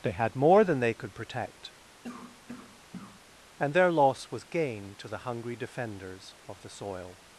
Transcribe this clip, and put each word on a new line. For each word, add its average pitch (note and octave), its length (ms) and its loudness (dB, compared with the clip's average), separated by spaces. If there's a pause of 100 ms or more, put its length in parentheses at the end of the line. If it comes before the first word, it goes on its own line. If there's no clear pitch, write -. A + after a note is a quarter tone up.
They B2+ 80 0
had A2 260 -2
more E3+ 280 8
than E3 160 2
they A#2 140 2
could G#2+ 200 -10
protect, - 600 -10 (1900)
and C#3+ 140 0
their F3+ 180 6
loss C#3 400 4
was A#2+ 120 -8
gain G#2+ 520 -4
to - 120 -16
the G#2 180 -8
hungry A#2+ 300 -6
defenders G2+ 760 -10 (140)
of G#2 140 -16
the G2+ 80 -16
soil. F2+ 500 -10 (200)